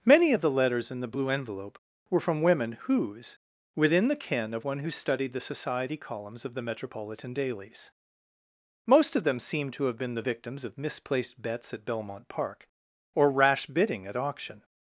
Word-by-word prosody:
Many 290 +4 +9
of 225 - +4
the 160 - +3
letters 125 -3 +2
in 125 -1 -7
the 125 - -4
blue 135 +3 -3
envelope 105 -8 -4 0.3
were 175 -2 +3
from 160 -3 0
women 120 -10 +3
whose 120 - -2 0.4
within 170 +8 +5
the 295 - +2
ken 115 - -3
of 115 +2 -5
one 140 0 -3
who 160 +3 -4
studied 135 -3 0
the 130 - -4
society 130 +3 -2
columns 110 -1 -10
of 125 - -8
the 130 - -5
metropolitan 110 +1 -8
dailies. 125 -8 -6 0.9
Most 295 +5 +7
of - - +2
them 125 - +1
seemed 140 +1 -1
to 140 - -3
have 125 -4 0
been 125 -2 -4
the 115 - -3
victims 125 +2 -5
of - - -9
misplaced 130 -4 -2
bets 115 +1 -4
at 105 - -9
Belmont 105 -4 -6
Park - - -6 0.5
or 145 -1 +6
rash 135 0 +5
bidding 150 - +1
at 100 - -9
Auction. 140 +3 -5
130 Hz, 185 wpm, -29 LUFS, 115-150 Hz, 0.9 s, Many